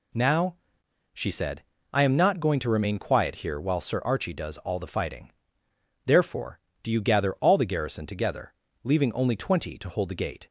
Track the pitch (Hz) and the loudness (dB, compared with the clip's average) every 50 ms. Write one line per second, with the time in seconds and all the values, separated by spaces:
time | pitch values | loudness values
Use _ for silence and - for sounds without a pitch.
0 | _ _ _ 117 120 135 151 165 180 180 - _ _ _ _ _ _ _ _ _ | _ _ _ 0 2 2 2 2 0 -2 -4 _ _ _ _ _ _ _ _ _
1 | _ _ _ - - 101 - - 90 73 71 - _ _ _ _ _ _ - 139 | _ _ _ -6 -4 -2 0 0 -2 -2 -4 -8 _ _ _ _ _ _ 0 2
2 | 143 135 131 147 175 202 190 175 156 151 147 135 - 123 110 110 104 104 104 98 | 4 4 4 4 4 2 2 0 0 0 0 2 2 2 2 2 2 0 0 -2
3 | - - 135 117 90 71 - - - 85 73 73 82 95 92 87 - - - 95 | 0 2 2 4 4 0 -4 -6 -6 -4 -4 -4 -2 -2 -2 -2 -2 -4 -4 -4
4 | - 117 131 131 - 90 82 80 78 78 78 - - 95 92 92 87 82 - 104 | -2 -2 -2 -2 -2 -6 -6 -6 -6 -8 -8 -8 -6 -6 -4 -4 -6 -4 -4 -4
5 | 87 78 - - - - _ _ _ _ _ _ _ _ _ _ _ _ _ _ | -4 -4 -6 -10 -16 -20 _ _ _ _ _ _ _ _ _ _ _ _ _ _
6 | _ 123 143 175 170 - - 139 120 - - _ _ _ _ _ - 113 113 113 | _ 4 4 4 4 2 -6 -8 -8 -8 -14 _ _ _ _ _ -4 -2 -2 0
7 | 101 117 110 104 95 95 - _ - 156 190 180 127 92 95 82 78 73 - - | 2 4 4 4 4 0 -2 _ 4 4 4 4 2 0 0 -4 -4 -4 -6 -8
8 | 78 76 - 87 113 101 76 65 60 - _ _ _ _ _ _ _ 117 147 156 | -8 -10 -6 -4 -4 -4 -4 -6 -14 -16 _ _ _ _ _ _ _ 0 2 2
9 | 143 120 - 123 131 127 117 - - - 190 170 - - 76 - - 92 - 110 | 2 0 0 0 0 0 0 -2 0 0 0 0 0 -6 -10 -10 -10 -6 -2 -2
10 | 98 90 95 - 95 76 62 - - _ | -2 -2 -2 -4 -4 -4 -4 -10 -18 _